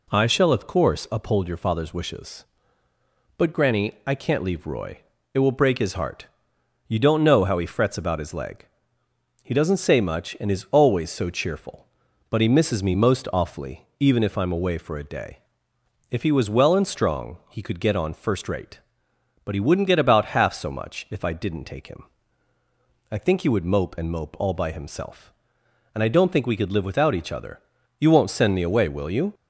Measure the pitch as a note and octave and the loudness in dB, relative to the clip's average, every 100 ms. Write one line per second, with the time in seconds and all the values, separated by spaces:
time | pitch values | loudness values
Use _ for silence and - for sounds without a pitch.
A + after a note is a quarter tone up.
0 | _ G#2 A2+ - F3+ A#2+ - G3 C#3+ D2+ | _ 0 0 2 2 2 0 2 2 0
1 | - A2+ - G#2 F2 E2+ G2 E2 D#2+ F2 | -6 -8 -2 -2 -2 -4 -2 -2 -4 -8
2 | E2+ - - - _ _ _ _ _ _ | -8 -12 -14 -18 _ _ _ _ _ _
3 | _ _ _ - E3+ E3 C#3 G#2+ G#2 - | _ _ _ -2 -2 2 2 2 -2 -4
4 | - C#3 - D3 F#2+ E2 D#2+ B1 G1+ - | -6 -4 -2 -2 0 -4 -6 -8 -8 -14
5 | _ _ _ C3+ C3+ B2 C3+ B2+ G2+ F#2 | _ _ _ 0 0 2 2 2 -2 -2
6 | D2 - - _ _ _ _ _ _ A2+ | -6 -8 -20 _ _ _ _ _ _ 2
7 | C#3+ D#3 D#3 B2+ F#2 F2+ E2+ - G#2+ - | 2 4 6 6 4 0 -2 -2 -2 -2
8 | E2+ D#2 D2+ D#2+ G1+ - _ _ _ _ | -4 -4 -6 -8 -10 -12 _ _ _ _
9 | _ _ _ _ - B2+ D#3 G3 - C#3 | _ _ _ _ -2 0 2 0 4 2
10 | F#2 D#2+ - - G#2 F#2+ - D3 C#3+ F#2 | 2 -4 -6 -8 -4 -4 2 4 4 2
11 | E2 - F2+ - F2+ D2 - - _ _ | -4 -6 -6 -4 -6 -8 -12 -20 _ _
12 | _ _ _ A2 A2+ C#3 D#3 A2 F#2+ F2+ | _ _ _ 2 4 4 2 0 0 2
13 | A#2 C3 - F#2 E2 - C2+ C2 _ _ | 2 2 0 -2 -2 -6 -12 -12 _ _
14 | C#3 A#2+ G#2 - F2+ E2+ F2+ E2 - D2 | 2 4 0 -2 -2 -2 -2 -4 -6 -10
15 | C#2+ C#2+ G1+ - _ _ _ _ _ _ | -8 -12 -12 -16 _ _ _ _ _ _
16 | _ A#2+ D#3 C#3+ G2+ A2+ C#3+ F#3+ F#3+ - | _ -4 2 2 2 4 4 4 0 0
17 | F#2+ C#2 A#1 E2 _ - - F2+ G#2+ G2 | 0 0 -8 -16 _ -12 -8 -2 0 0
18 | D#2 D#2+ - F#2+ - C#2+ - - _ _ | -4 -4 -4 -4 -4 -8 -10 -20 _ _
19 | _ _ _ _ - G2+ A2 F#3 F#3+ F3 | _ _ _ _ -6 -2 2 2 2 2
20 | C3 A2 - B2+ G2 - D#2 C2+ - - | 6 4 4 2 2 0 -8 -8 -10 -14
21 | - - F2+ E2 G2+ D#2+ C2 C2+ - - | -12 -6 -6 -4 -6 -6 -10 -14 -14 -20
22 | - _ _ _ _ _ _ _ _ _ | -20 _ _ _ _ _ _ _ _ _
23 | _ A2 - F#3 D#3 G#2+ E2+ G2+ F2+ - | _ -4 0 2 2 0 2 0 0 -4
24 | E2 E2+ D#2 - G2+ F2 E2 E2+ D2 - | -6 -4 -8 -4 -4 -2 -4 -6 -10 -10
25 | - - - _ _ _ _ _ _ G#2+ | -12 -14 -20 _ _ _ _ _ _ -2
26 | A2 D3+ F#3 D#3+ A#2+ G#2+ F#2 G#2 F#2 A#2 | 2 4 2 0 -2 -2 0 0 0 0
27 | D#3 F#2+ - C2 - - _ _ _ _ | 0 0 -6 -10 -10 -18 _ _ _ _
28 | D3+ D#3+ G2+ - A2 F#2+ E2+ A2+ F2 C#2+ | 6 6 4 2 2 4 2 2 0 -2
29 | D2 G#2 G3 - | -4 -4 -4 -6